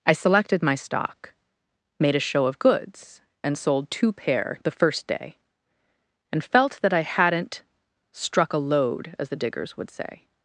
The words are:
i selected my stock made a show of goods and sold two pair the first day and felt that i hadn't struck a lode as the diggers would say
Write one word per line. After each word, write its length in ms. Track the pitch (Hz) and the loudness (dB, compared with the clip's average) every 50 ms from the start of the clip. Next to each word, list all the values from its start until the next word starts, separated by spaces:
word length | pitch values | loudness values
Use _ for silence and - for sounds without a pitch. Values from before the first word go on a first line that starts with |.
| _ | _
i 80 | 165 160 | 2 2
selected 500 | - - 185 185 208 208 - 196 175 165 | 4 4 4 4 4 4 2 0 2 2
my 120 | 147 139 | 0 0
stock 580 | 135 - - - - - - - _ - - _ _ _ _ _ _ _ _ _ _ _ _ _ _ | -2 -4 -6 -4 -4 -4 -6 -10 _ -20 -20 _ _ _ _ _ _ _ _ _ _ _ _ _ _
made 160 | 151 143 139 | 0 2 2
a 40 | 143 | 0
show 260 | - - - 143 131 | -2 0 0 0 0
of 140 | 131 131 _ | 0 -2 _
goods 640 | - 262 202 - - 196 - - - - - - _ _ _ _ - | 4 4 4 4 -2 -8 -18 -20 -20 -20 -20 -20 _ _ _ _ -4
and 140 | 143 143 | -4 -4
sold 300 | - - 156 139 135 143 _ | -2 0 0 0 0 -2 _
two 220 | - - 240 220 | -2 0 0 0
pair 460 | 202 - - - 131 113 - - - - | 0 -2 -2 -2 0 0 -2 -4 -8 -4
the 80 | _ 160 | _ -6
first 360 | - _ 175 160 - - - | 0 _ 0 0 0 -4 -6
day 300 | - - - - 160 - _ _ _ _ _ _ _ _ _ _ _ _ _ _ _ _ _ _ _ | -6 -6 -6 -6 -12 -18 _ _ _ _ _ _ _ _ _ _ _ _ _ _ _ _ _ _ _
and 100 | - 160 | -6 -6
felt 360 | - - - 247 269 277 - - | -2 2 2 4 4 2 -2 -2
that 100 | - 190 | 0 2
i 80 | 185 165 | 2 0
hadn't 640 | 160 - - - 180 175 170 165 180 - - - _ _ _ _ _ _ _ _ _ _ | 0 0 0 2 2 2 2 0 -4 -6 -12 -18 _ _ _ _ _ _ _ _ _ _
struck 400 | _ - - - - 190 165 - | _ -12 -10 0 0 0 2 2
a 60 | - 151 | 0 -2
lode 560 | 143 139 147 147 135 120 - - - 165 165 - | 0 2 2 2 2 0 -2 -6 -8 -12 -8 -8
as 120 | 143 - | -6 -6
the 80 | 139 | -4
diggers 400 | 127 123 117 - - 80 - - | -4 -4 -6 -4 -6 -8 -8 -8
would 140 | - - - | -12 -12 -12
say 360 | - - - - - - _ _ _ _ | -10 -12 -12 -12 -12 -18 _ _ _ _